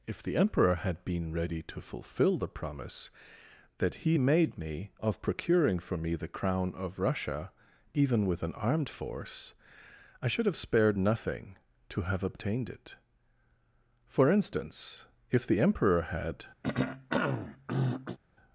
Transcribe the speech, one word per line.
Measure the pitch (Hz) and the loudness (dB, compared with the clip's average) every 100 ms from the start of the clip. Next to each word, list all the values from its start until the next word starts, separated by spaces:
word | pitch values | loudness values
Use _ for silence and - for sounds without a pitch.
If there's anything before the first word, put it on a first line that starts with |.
| - | -8
If | 104 | -6
the | - 85 | -2 2
emperor | 214 - 92 | 2 4 4
had | 90 95 80 | 4 0 -2
been | - 87 82 | -2 -2 -2
ready | 82 85 82 | -2 -2 -4
to | - - | -6 -12
fulfill | - 60 - - 156 175 | -10 -10 -10 2 2 2
the | 85 | -4
promise | - 78 71 - - - - - - - - _ _ | -6 -8 -8 -8 -10 -10 -16 -20 -20 -20 -20 _ _
that | 92 | -2
he | - 160 160 | 0 0 2
made | 127 165 170 - | 4 4 2 -2
me | 80 76 101 _ | -6 -6 -8 _
of | 110 101 | -2 0
procuring | - 90 - 175 139 90 | -2 -2 2 4 4 0
for | - 85 | -2 -4
me | 82 82 | -2 -2
the | 82 | -4
crown | - 95 92 92 | -4 -2 0 -2
of | - 95 92 | -4 -8 -2
Russia, | 98 147 - 71 85 _ _ _ _ | -2 0 -4 -6 -8 _ _ _ _
even | 147 139 117 98 | 0 2 4 2
with | 85 | 0
an | 82 | -2
armed | - 110 160 143 | -2 0 0 -2
force, | - 64 62 101 - - - - - - - - - | -6 -6 -6 -8 -10 -12 -14 -20 -20 -20 -20 -20 -6
I | 120 | -2
should | - 220 | 2 0
have | 160 | 0
spared | - 117 107 101 | 2 6 6 4
nothing | 98 110 - 65 - - _ _ _ | 2 2 -2 -6 -10 -20 _ _ _
to | - | -4
have | 87 95 | -2 0
obtained | 95 - 101 117 123 | -2 -4 -4 -2 -4
it. | - - - _ _ _ _ _ _ _ _ _ _ _ | -10 -16 -20 _ _ _ _ _ _ _ _ _ _ _
"For | - 135 | 4 6
instance, | 208 - - 85 - - - - _ _ | 6 2 -4 -6 -8 -8 -12 -18 _ _
if | 123 - | 0 4
the | 101 | 4
emperor | 160 208 110 85 | 4 4 4 4
had | 80 82 82 80 - - - - - - - - 143 123 101 - - 131 131 - - - _ _ _ | 2 -4 -4 -6 -14 -6 -4 -2 -2 -4 -4 -2 0 -2 -6 -14 -4 0 0 -2 -8 -14 _ _ _